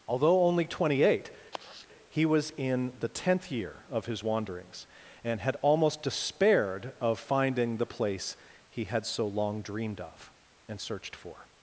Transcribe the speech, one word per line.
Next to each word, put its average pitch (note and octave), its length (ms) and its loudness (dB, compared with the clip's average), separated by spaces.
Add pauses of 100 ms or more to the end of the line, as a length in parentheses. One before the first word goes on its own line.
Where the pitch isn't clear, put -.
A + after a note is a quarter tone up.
Although D#3 360 4
only F3 220 4
twenty D3 380 2
eight, D#3 280 2 (760)
he D#3 160 0
was D3+ 320 2
in B2+ 420 0
the A#2 100 -2
tenth - 420 0
year G2+ 400 -6
of A#2 160 -2
his A2 180 -6
wanderings, G#2 640 -4 (360)
and A#2 180 -2
had B2+ 200 -2
almost D3+ 420 2
despaired B2 960 2
of A#2 180 2
finding B2 580 0
the A#2 100 0
place G2+ 500 -2 (320)
he A#2 160 -4
had A2 200 -2
so - 220 -2
long G#2 340 -2
dreamed G#2+ 400 -6
of - 320 -16 (340)
and G#2 120 -10
searched - 360 -10
for. - 340 -16 (140)